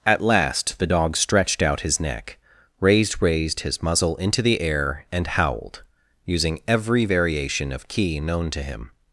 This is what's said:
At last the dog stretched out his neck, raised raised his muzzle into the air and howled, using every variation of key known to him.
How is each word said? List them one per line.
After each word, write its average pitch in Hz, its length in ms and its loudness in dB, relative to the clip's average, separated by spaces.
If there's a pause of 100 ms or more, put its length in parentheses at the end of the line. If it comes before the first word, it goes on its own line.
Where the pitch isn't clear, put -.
At 110 180 4
last 98 560 0
the 92 80 0
dog 82 320 2
stretched - 440 0
out 73 200 2
his - 180 -2
neck, 71 400 -6 (400)
raised 104 420 4
raised 80 400 0
his - 220 -6
muzzle 82 340 0
into 98 240 0
the 117 200 2
air 73 500 -2
and 87 160 -2
howled, 67 560 -2 (440)
using 82 420 -2
every 113 380 2
variation 76 680 0
of 65 160 -10
key 82 320 -2
known 82 320 -2
to 71 120 -6
him. 57 260 -10 (220)